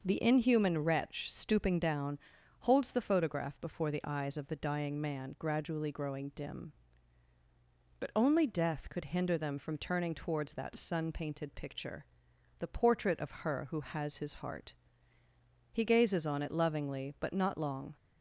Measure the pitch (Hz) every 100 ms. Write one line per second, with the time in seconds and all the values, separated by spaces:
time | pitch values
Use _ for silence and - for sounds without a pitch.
0 | 180 202 226 254 233 233 196 160 156 156
1 | - - - - - 214 196 175 165 147
2 | 143 143 - - - _ - 269 262 247
3 | - 190 160 143 135 - 160 - 156 147
4 | - 143 139 147 139 151 151 147 147 147
5 | 151 139 135 - 160 151 151 156 151 143
6 | 143 135 139 - 143 - 156 - _ _
7 | _ _ _ _ _ _ _ _ _ _
8 | - 214 262 311 294 175 165 156 - -
9 | - 180 180 165 151 139 - 151 - 180
10 | 170 160 - 156 147 - - - - 170
11 | 160 - 156 147 147 - 147 - - -
12 | - - _ _ _ _ 175 - 233 233
13 | 202 165 147 - 160 135 - 156 143 156
14 | 147 - 147 - 147 151 - - _ _
15 | _ _ _ _ _ _ _ - 220 233
16 | 233 185 156 143 143 165 165 151 143 135
17 | 135 - - 190 190 - 147 135 139 147
18 | _ _